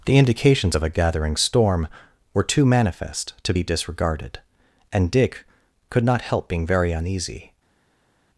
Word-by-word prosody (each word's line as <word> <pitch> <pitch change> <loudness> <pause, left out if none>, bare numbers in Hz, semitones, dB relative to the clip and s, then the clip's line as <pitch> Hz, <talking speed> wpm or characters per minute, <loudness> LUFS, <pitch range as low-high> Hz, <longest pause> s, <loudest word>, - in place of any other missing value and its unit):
The 135 - +5
indications 135 - +4
of 80 - 0
a 80 - -1
gathering 80 -2 -1
storm 95 -4 +2 0.5
were 100 - +2
too 145 - +3
manifest 120 -7 0
to - - 0
be 90 - 0
disregarded, 80 -5 -4 0.5
and 90 -4 0
Dick 125 -5 +1 0.4
could 125 - +1
not 125 -1 +2
help - - -4
being 85 -2 -3
very 90 -1 +1
uneasy. 85 +2 -6
90 Hz, 145 wpm, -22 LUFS, 85-120 Hz, 0.5 s, The